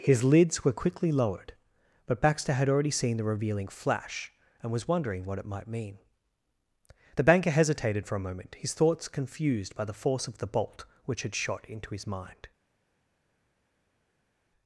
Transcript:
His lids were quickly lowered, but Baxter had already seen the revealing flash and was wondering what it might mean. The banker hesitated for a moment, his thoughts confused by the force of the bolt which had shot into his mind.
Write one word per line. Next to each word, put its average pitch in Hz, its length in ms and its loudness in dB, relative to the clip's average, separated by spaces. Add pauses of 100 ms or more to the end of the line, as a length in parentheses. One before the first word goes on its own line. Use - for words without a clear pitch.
His 127 220 4
lids 160 400 6
were 131 100 4
quickly 175 380 -2
lowered, 120 420 0 (540)
but 123 140 0
Baxter 151 320 2
had 131 140 2
already 143 220 4
seen 120 280 0
the 110 60 -2
revealing 107 440 -2
flash - 680 -4 (300)
and 117 80 -4
was 117 160 -2
wondering 120 380 -2
what 98 120 -4
it 95 80 -8
might 101 220 -8
mean. 110 320 -8 (1160)
The 135 80 0
banker 170 260 6
hesitated 135 560 2
for - 80 -4
a 101 60 -2
moment, 92 340 -10
his - 200 -8
thoughts 160 340 2
confused 131 680 -4
by 110 80 -6
the 104 160 -8
force 131 300 -2
of 113 100 -14
the 117 80 -6
bolt - 380 -4 (200)
which - 180 -4
had 107 120 -6
shot - 340 -6
into 110 220 -12
his 101 160 -8
mind. 95 400 -10 (2250)